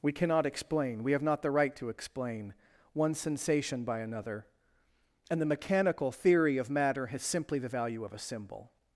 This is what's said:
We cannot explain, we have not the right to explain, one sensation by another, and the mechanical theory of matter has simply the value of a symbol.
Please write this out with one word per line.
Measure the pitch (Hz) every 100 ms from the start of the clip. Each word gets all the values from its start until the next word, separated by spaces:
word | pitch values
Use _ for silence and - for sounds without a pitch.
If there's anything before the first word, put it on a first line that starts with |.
We | 147
cannot | 143 170 160
explain, | 147 - - 156 135 110
we | 120
have | 143
not | 151 147
the | 151
right | 143 143
to | - 120
explain, | 110 - - 123 113 101 - _ _ _
one | 151 156
sensation | 151 165 143 - 151 135 127
by | 120 113
another, | 110 120 117 104 - _ _ _ _ _ _ _ _
and | 165
the |
mechanical | 151 147 - 190 190 160 135
theory | - 185 175 156 131
of | 117
matter | 143 139 135 123
has | 135
simply | - 175 151 143
the | 123
value | 123 120 113
of | 107
a | 107
symbol. | - 117 101 - - _ _